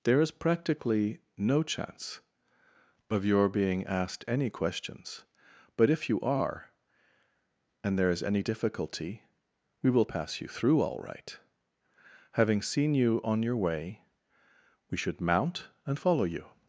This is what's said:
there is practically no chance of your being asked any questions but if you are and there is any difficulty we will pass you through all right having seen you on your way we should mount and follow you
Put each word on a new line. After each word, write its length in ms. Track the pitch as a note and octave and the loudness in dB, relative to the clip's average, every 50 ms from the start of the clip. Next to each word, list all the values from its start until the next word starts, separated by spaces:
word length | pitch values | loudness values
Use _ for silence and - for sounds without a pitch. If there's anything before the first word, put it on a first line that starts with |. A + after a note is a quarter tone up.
| _ | _
there 160 | B2 B2 C#3+ | 4 4 4
is 120 | D#3+ D#3 | 4 2
practically 880 | - _ - E3 E3+ E3+ F3 - D3+ - - A#2+ A2 G#2+ G#2 G#2 - - _ _ _ | -2 _ 0 0 0 0 0 -2 -2 -2 0 0 2 2 2 0 -2 -8 _ _ _
no 240 | - G2+ A2+ C#3 D3+ | -2 0 2 2 2
chance 600 | D#3+ - - - - - - - - - - - _ _ _ _ _ _ _ _ _ _ _ _ _ _ _ _ _ _ | 0 -2 -6 -6 -8 -10 -10 -14 -14 -14 -14 -16 _ _ _ _ _ _ _ _ _ _ _ _ _ _ _ _ _ _
of 140 | A2 G2+ F#2+ | -2 0 2
your 260 | G2+ G2+ G2+ G2+ G2 | 4 4 6 4 4
being 360 | G2+ G#2+ G2 F#2+ F#2 F#2 F#2+ | 4 2 2 2 0 -2 -2
asked 400 | - G2 F#2 F#2 F2+ - - - | -2 -2 -2 -2 -4 -6 -12 -6
any 220 | - A#2+ C#3 C#3 A2+ | -4 -2 -2 -2 -4
questions 760 | - - E2+ E2+ - - - - - - - - - - - _ _ _ _ - - - - _ _ | -2 -2 -2 -2 -2 -4 -10 -12 -14 -14 -16 -16 -18 -18 -20 _ _ _ _ -20 -20 -20 -20 _ _
but 140 | - A2+ B2 | 2 4 4
if 180 | D#3 D#3 - - | 4 0 0 -2
you 100 | B2 E2+ | -2 0
are 500 | - B2 C#3 C3+ F2+ - - - - _ _ _ _ _ _ _ _ _ _ _ _ _ _ _ _ _ _ _ _ _ _ _ - | 0 -2 0 0 -2 -2 -4 -8 -14 _ _ _ _ _ _ _ _ _ _ _ _ _ _ _ _ _ _ _ _ _ _ _ -2
and 160 | G2+ G2 F#2+ | -2 2 2
there 100 | F#2 F#2 | 2 2
is 140 | F2 E2+ - | 2 0 -2
any 180 | - G2+ G2+ | -2 -2 0
difficulty 840 | G2 - A2 - - A2 - - E2 - - - E2 F2 G#2 - _ _ _ _ _ _ _ _ _ _ _ _ | 0 -2 -4 -2 -2 -4 -2 -4 -8 -8 -6 -8 -8 -8 -10 -12 _ _ _ _ _ _ _ _ _ _ _ _
we 80 | - C3+ | 0 2
will 160 | B2 B2 G#2+ | 4 4 2
pass 360 | - - F2+ D#2 - - - | 2 -2 -6 -6 -6 -8 -10
you 100 | - - | -10 -12
through 320 | - - - B2 D#3+ C#3+ | -8 0 2 2 4 4
all 200 | F#2+ D2+ - - | 2 0 -4 -8
right 380 | - - - - _ - - - _ _ _ _ _ _ _ _ _ _ _ _ _ - - - _ _ - | -10 -12 -14 -14 _ -18 -20 -20 _ _ _ _ _ _ _ _ _ _ _ _ _ -20 -20 -20 _ _ 2
having 280 | - A2+ G#2 G#2+ G2+ | 2 4 4 2 0
seen 320 | - - - D3 C#3+ D3+ D3 | -2 -2 -2 0 0 2 2
you 280 | C3+ B2 A#2 A2+ G#2+ - | 4 4 2 2 0 0
on 180 | A2+ A2 A2 | 0 0 0
your 160 | A2+ A#2 B2 | 0 -2 0
way 460 | A#2 G2 E2+ E2 D#2 D#2+ F#2 G#2+ - _ _ _ _ _ _ _ _ _ _ _ _ _ _ _ _ _ _ | 0 0 0 0 -2 -4 -8 -10 -14 _ _ _ _ _ _ _ _ _ _ _ _ _ _ _ _ _ _
we 80 | - - | -6 -4
should 200 | - F#2 E2 - | -4 -4 -4 -2
mount 500 | F2 E2+ E2+ F2+ B2+ F3 F3 - - - _ _ _ | 0 2 2 2 2 0 -4 -8 -16 -16 _ _ _
and 120 | C#3+ C#3 | -6 -6
follow 280 | - - F3+ E3+ C#3 G2+ | 0 0 0 2 2 0
you 220 | E2+ E2+ - - - _ _ _ | -2 -4 -6 -10 -14 _ _ _